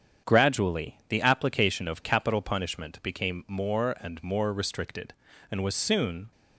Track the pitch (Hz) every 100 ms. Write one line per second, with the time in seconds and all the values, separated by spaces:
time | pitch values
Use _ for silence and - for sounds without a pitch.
0 | _ _ - 113 139 131 95 82 78 -
1 | _ 110 123 131 135 - 101 - 85 82
2 | - 113 - 110 - 98 95 - 76 -
3 | 92 - 92 90 - 98 101 107 123 -
4 | 90 85 90 101 107 98 98 - 82 87
5 | - - _ - - 95 95 - - 214
6 | 113 85 107 _ _